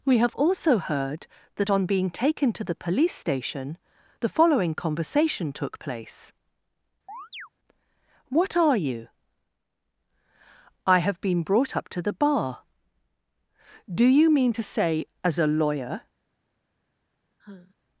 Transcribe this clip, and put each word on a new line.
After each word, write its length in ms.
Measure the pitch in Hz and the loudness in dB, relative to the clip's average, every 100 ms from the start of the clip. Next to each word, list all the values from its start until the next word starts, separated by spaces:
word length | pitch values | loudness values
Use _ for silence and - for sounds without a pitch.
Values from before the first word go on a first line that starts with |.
We 140 | - 247 | 2 2
have 180 | 233 | 2
also 440 | - 311 381 330 220 | 2 0 2 2 2
heard 480 | - 143 135 151 - - _ | 2 -2 -2 -6 -12 -20 _
that 160 | - 202 | -4 0
on 160 | 196 | 0
being 240 | 185 190 185 | 2 0 0
taken 440 | - 269 - 254 | 0 -2 0 -2
to 120 | - | -2
the 100 | 185 | -6
police 400 | 165 - 196 339 | -6 -4 0 0
station 640 | - - 135 - 143 131 165 _ _ _ _ | -2 -2 -4 -4 -8 -8 -10 _ _ _ _
the 80 | 240 | -4
following 460 | - 339 277 175 | 2 4 4 0
conversation 800 | 156 165 151 160 285 320 - 160 | -2 -2 -2 0 0 0 -2 -6
took 260 | - 135 - | -4 -8 -8
place: 540 | 147 117 113 - - _ _ _ _ _ _ _ - 932 1077 1077 - _ _ _ _ _ _ _ _ | -10 -10 -8 -10 -10 _ _ _ _ _ _ _ -18 -18 -16 -18 -20 _ _ _ _ _ _ _ _
"What 260 | 277 381 349 | -2 0 2
are 220 | 320 240 | 2 2
you? 300 | 147 117 113 _ _ _ _ _ _ _ _ _ _ _ _ _ - - _ _ - | -2 -4 -10 _ _ _ _ _ _ _ _ _ _ _ _ _ -20 -20 _ _ 2
I 140 | 185 | 2
have 200 | 170 185 | 2 -2
been 220 | 196 175 | 0 0
brought 340 | 165 202 277 - | 2 0 2 -4
up 140 | - | -6
to 120 | 180 | -4
the 140 | 175 185 | -4 0
bar. 480 | 294 277 135 127 _ _ _ _ _ _ _ _ _ _ - - - | 0 2 -2 -6 _ _ _ _ _ _ _ _ _ _ -20 -20 -8
"Do 200 | 175 247 | 2 4
you 240 | 269 320 | 6 6
mean 240 | 294 254 | 4 2
to 100 | 226 | 0
say 440 | 220 - 170 160 - _ | -4 0 0 0 -4 _
as 160 | 180 151 | -2 2
a 80 | 151 | 2
lawyer? 560 | 156 151 147 123 185 _ _ _ _ _ _ _ _ _ _ _ _ _ _ - 190 180 _ _ _ | 2 0 -2 -6 -10 _ _ _ _ _ _ _ _ _ _ _ _ _ _ -20 -20 -20 _ _ _